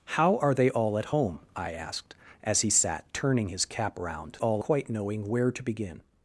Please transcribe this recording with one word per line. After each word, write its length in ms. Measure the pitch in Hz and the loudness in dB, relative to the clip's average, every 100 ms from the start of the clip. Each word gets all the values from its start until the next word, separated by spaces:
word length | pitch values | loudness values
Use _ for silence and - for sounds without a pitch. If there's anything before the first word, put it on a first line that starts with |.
| - - | -4 2
"How 200 | 165 214 | 4 4
are 180 | 143 | 2
they 160 | 135 131 | 4 4
all 260 | 117 110 104 | 4 0 0
at 160 | - | 0
home?" 300 | 151 110 78 - - | 0 0 -2 -12 -8
I 160 | 85 | -8
asked, 420 | 82 80 - - - - - | -8 -8 -10 -12 -20 -20 -8
as 200 | - 104 | 0 0
he 80 | 107 | 2
sat 440 | - 92 78 _ | 2 2 -2 _
turning 360 | - 139 127 101 | -2 2 2 0
his 160 | 90 | -4
cap 340 | - - 104 - | -4 -2 -4 -4
round, 380 | 87 78 78 - | -6 -6 -10 -2
all 260 | 113 107 | 0 0
quite 300 | - 147 - | 2 0 0
knowing 360 | 110 101 107 101 | -4 -2 -4 -2
where 240 | 120 123 | 2 2
to 120 | 123 | 0
begin. 400 | 127 107 101 78 _ _ | -6 -4 -6 -8 _ _